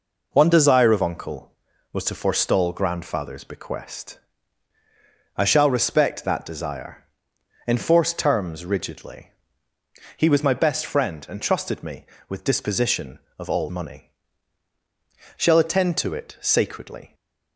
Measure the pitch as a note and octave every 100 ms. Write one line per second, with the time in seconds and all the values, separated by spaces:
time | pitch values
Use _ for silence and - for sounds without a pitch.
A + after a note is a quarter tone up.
0 | _ _ _ C#3 E3 E3 C#3+ B2+ A#2+ G#2
1 | F2 E2+ - C#2+ - _ _ _ _ F#2+
2 | - G2 G2 F2+ - G2+ F2 E2+ F#2 F2
3 | - D#2+ C#2 C2+ - C#2+ - - - -
4 | - - _ _ _ _ _ _ _ _
5 | _ _ _ - G2+ D3+ D3 B2 - D3+
6 | C#3 - G2 E2+ - D#2 D#2 C#2 - -
7 | _ _ _ _ _ _ - A#2+ - E3+
8 | D#3 - D3+ A#2 F#2 D#2+ F2 G2 - D#2+
9 | - B1 - _ _ _ _ _ _ _
10 | - - D#3+ C#3+ C#3+ B2+ D#3 C#3+ - D3
11 | A#2 D#2+ - G2+ - F3+ - G2+ E2 C2
12 | _ - _ F#2+ - - - G2+ A#2+ -
13 | C2+ C2 _ - F2 F2 D#2 F2+ D2+ C#2
14 | _ _ _ _ _ _ _ _ _ _
15 | _ _ - - - E3 D#3+ G3 F3+ -
16 | F#2+ D2+ - - - - G#2 - - -
17 | - _ _ _ _